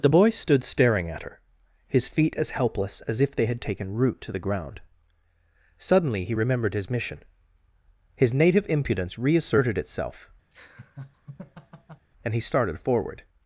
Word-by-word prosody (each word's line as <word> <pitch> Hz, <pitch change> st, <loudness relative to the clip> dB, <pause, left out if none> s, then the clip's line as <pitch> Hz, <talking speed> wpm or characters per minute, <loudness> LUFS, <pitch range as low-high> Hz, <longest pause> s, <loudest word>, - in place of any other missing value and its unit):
The 145 Hz, -, +6 dB
boy 180 Hz, +9 st, +7 dB
stood 145 Hz, -, +2 dB
staring 110 Hz, -10 st, +2 dB
at 80 Hz, -, -9 dB
her, -, -, -15 dB, 0.4 s
his 125 Hz, -1 st, +1 dB
feet 155 Hz, 0 st, +1 dB
as 155 Hz, -, 0 dB
helpless 100 Hz, -6 st, -3 dB
as 110 Hz, +3 st, -3 dB
if 140 Hz, 0 st, +1 dB
they 115 Hz, -, +2 dB
had 120 Hz, +1 st, -3 dB
taken 100 Hz, 0 st, -6 dB
root 125 Hz, -1 st, 0 dB
to -, -, -10 dB
the 95 Hz, -, -5 dB
ground. 95 Hz, -6 st, -5 dB, 1.0 s
Suddenly 145 Hz, -, +2 dB
he 115 Hz, -, -5 dB
remembered 115 Hz, -1 st, 0 dB
his 100 Hz, -1 st, -4 dB
mission. 120 Hz, -2 st, -4 dB, 0.9 s
His 130 Hz, -3 st, +3 dB
native 180 Hz, +8 st, +4 dB
impudence 115 Hz, -, -2 dB
reasserted 135 Hz, -, +3 dB
itself, -, -, -6 dB, 1.9 s
and 115 Hz, -1 st, -4 dB
he 115 Hz, -, 0 dB
started -, -, 0 dB
forward. -, -, -2 dB
120 Hz, 145 wpm, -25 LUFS, 105-140 Hz, 1.9 s, boy